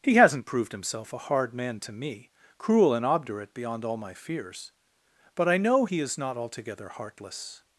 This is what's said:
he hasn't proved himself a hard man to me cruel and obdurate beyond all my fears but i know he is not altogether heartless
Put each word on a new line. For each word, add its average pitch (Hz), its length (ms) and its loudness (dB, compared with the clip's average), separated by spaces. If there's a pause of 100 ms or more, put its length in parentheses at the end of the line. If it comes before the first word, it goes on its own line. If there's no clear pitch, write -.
he 254 120 4
hasn't 160 300 8
proved 120 260 -2
himself 107 420 -8
a 127 40 -8
hard 127 360 -2
man 123 280 -6
to - 100 -12
me 113 400 -10 (260)
cruel 208 360 4
and 117 120 -2
obdurate 120 480 -2
beyond 117 320 -8
all 113 120 -2
my 101 160 -12
fears 113 580 -12 (640)
but 175 120 2
i 175 100 4
know 240 280 4
he 185 160 -2
is 139 180 -4
not 131 200 -6
altogether 113 520 -10
heartless - 760 -14 (140)